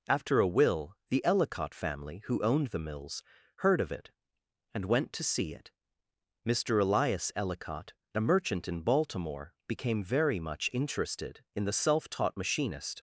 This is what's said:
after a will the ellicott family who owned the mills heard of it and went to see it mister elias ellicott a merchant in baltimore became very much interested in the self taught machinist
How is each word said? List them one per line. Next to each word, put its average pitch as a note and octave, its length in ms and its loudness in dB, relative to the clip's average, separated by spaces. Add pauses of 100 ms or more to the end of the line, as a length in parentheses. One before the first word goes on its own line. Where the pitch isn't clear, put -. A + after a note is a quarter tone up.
after C#3 300 4
a G2 80 6
will F2+ 500 2 (120)
the C3 140 2
ellicott E3 520 0
family D2 500 -6
who - 180 0
owned C3 240 4
the E2+ 120 -4
mills D2 420 -8 (360)
heard F#3+ 220 2
of D#2+ 120 -2
it - 180 -8 (640)
and G2 120 -2
went A#2+ 280 2
to - 100 -6
see D#2 300 -2
it - 160 -16 (720)
mister A#2 360 2
elias G2+ 560 2
ellicott E2+ 580 -4 (220)
a G#2+ 60 2
merchant A#2 460 0
in F2 140 -2
baltimore E2+ 720 0 (140)
became A2+ 360 -2
very B2 360 0
much D#2+ 340 -4
interested G2 680 -4 (120)
in G#2 100 -2
the G2+ 80 0
self D3+ 360 0
taught - 300 -2
machinist G2 680 -4 (140)